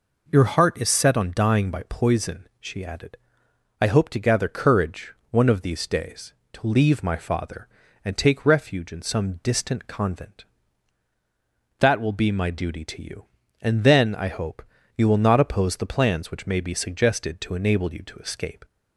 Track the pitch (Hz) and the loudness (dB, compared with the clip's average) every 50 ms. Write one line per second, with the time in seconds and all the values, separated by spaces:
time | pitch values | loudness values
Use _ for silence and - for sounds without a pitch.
0 | _ _ _ _ _ _ - 143 127 107 - - 170 170 - - 117 - - - | _ _ _ _ _ _ 4 4 4 6 4 2 2 2 2 -2 -4 -2 0 2
1 | - 135 131 120 95 90 87 - 104 110 110 107 98 95 90 90 - _ - - | 2 2 2 2 -2 -2 0 2 2 4 4 2 0 -2 -4 -8 -10 _ -4 0
2 | 123 120 120 110 - - 87 87 98 _ _ _ - - - 101 90 85 85 87 | 2 2 2 2 0 -6 -10 -12 -18 _ _ _ -18 -14 -12 -10 -10 -10 -10 -12
3 | - - - _ _ _ _ _ _ _ _ _ _ _ _ _ 110 107 107 147 | -14 -18 -20 _ _ _ _ _ _ _ _ _ _ _ _ _ 0 4 4 4
4 | 165 - - 113 98 117 113 101 98 87 _ - - 143 127 98 82 78 - - | 2 2 -6 -2 2 2 2 2 0 -4 _ 0 2 4 4 4 2 0 -6 -14
5 | - - - _ _ _ - 113 123 127 110 95 - 90 82 - - - 92 82 | -18 -18 -20 _ _ _ 2 4 4 4 4 2 0 -6 -6 -6 -4 -4 -4 -4
6 | 82 - - - - - _ _ _ _ - - - 113 110 123 147 151 147 - | -4 -8 -16 -18 -20 -20 _ _ _ _ -16 -6 -4 0 2 4 4 4 2 0
7 | - 92 82 80 - - 87 82 - - - - - _ _ _ _ _ _ _ | 0 -4 -4 -4 -4 -4 -4 -4 -4 -10 -14 -18 -18 _ _ _ _ _ _ _
8 | _ 101 95 - - 143 139 139 - 143 156 147 - - 98 92 82 - 85 85 | _ -6 -6 2 2 2 2 2 2 2 2 2 0 -8 -10 -10 -10 -10 -14 -12
9 | - - - 110 101 95 95 87 _ 120 123 - - - 123 - - - - - | -10 -4 -2 -2 -2 -2 -6 -4 _ -2 -2 -2 -4 -4 -8 -8 -8 -14 -6 -4
10 | 104 95 90 - - - _ - - _ _ _ _ _ _ _ _ _ _ _ | -4 -4 -4 -8 -14 -20 _ -20 -20 _ _ _ _ _ _ _ _ _ _ _
11 | _ _ _ _ _ _ _ _ _ _ _ _ _ _ _ _ - 135 143 110 | _ _ _ _ _ _ _ _ _ _ _ _ _ _ _ _ 4 4 4 2
12 | 113 107 104 98 113 107 101 95 90 87 87 - 90 85 80 80 80 - - - | -2 -4 0 0 0 0 0 0 -2 -4 -4 -4 -6 -6 -6 -8 -12 -12 -14 -14
13 | 85 82 - - - _ _ _ _ _ _ _ - 113 113 113 104 135 147 139 | -14 -16 -16 -18 -18 _ _ _ _ _ _ _ -2 -2 0 4 4 6 6 6
14 | 120 110 101 - 98 92 - - 87 78 - - - _ _ _ _ _ _ - | 4 0 -2 -4 -6 -6 -6 -6 -8 -8 -10 -14 -20 _ _ _ _ _ _ 0
15 | 113 107 107 107 107 113 113 127 143 - - 104 95 92 - - - - - - | 2 2 4 4 4 4 6 4 4 2 0 -2 0 -2 -2 -4 -8 -6 -2 0
16 | 135 113 90 80 82 - - - - 101 95 92 85 87 85 - - 92 90 - | 0 0 0 -2 -6 -10 -14 -12 -6 -4 -4 -4 -4 -4 -8 -6 -8 -8 -2 0
17 | 120 117 107 - - - 87 - - - 92 90 95 107 107 98 92 85 80 - | 0 0 0 -2 -8 -10 -10 -10 -10 -8 -6 -2 0 0 2 2 0 -4 -6 -8
18 | - - - - - - - - - - - _ - _ _ _ _ _ _ | -14 -16 -20 -16 -14 -14 -10 -8 -10 -10 -10 _ -20 _ _ _ _ _ _